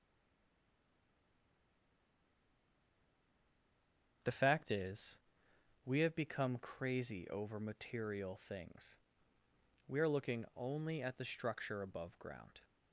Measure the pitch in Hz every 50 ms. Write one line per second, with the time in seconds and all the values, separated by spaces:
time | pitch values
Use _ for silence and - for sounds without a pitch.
0 | _ _ _ _ _ _ _ _ _ _ _ _ _ _ _ _ _ _ _ _
1 | _ _ _ _ _ _ _ _ _ _ _ _ _ _ _ _ _ _ _ _
2 | _ _ _ _ _ _ _ _ _ _ _ _ _ _ _ _ _ _ _ _
3 | _ _ _ _ _ _ _ _ _ _ _ _ _ _ _ _ _ _ _ _
4 | _ _ _ _ _ 127 120 - 135 135 151 160 - - 107 101 92 95 98 -
5 | - - - - _ _ _ _ _ _ - _ _ _ - _ _ 127 131 147
6 | 160 165 160 - 151 - - - 135 127 123 123 - - - - 135 127 127 127
7 | 123 120 110 90 85 - - 101 107 107 110 104 107 107 104 _ - - - 117
8 | 110 107 104 101 98 92 95 - - - 101 95 82 - - - - - - -
9 | _ _ _ _ _ _ _ _ _ _ _ _ _ _ _ _ _ - 135 143
10 | 160 156 143 139 - - 120 117 107 - _ - 123 127 143 151 156 160 160 156
11 | 123 127 123 - 135 - - - - 117 110 - - - 107 101 98 95 - 87
12 | 85 87 - _ - 85 69 62 53 50 - - - _ _ _ _ _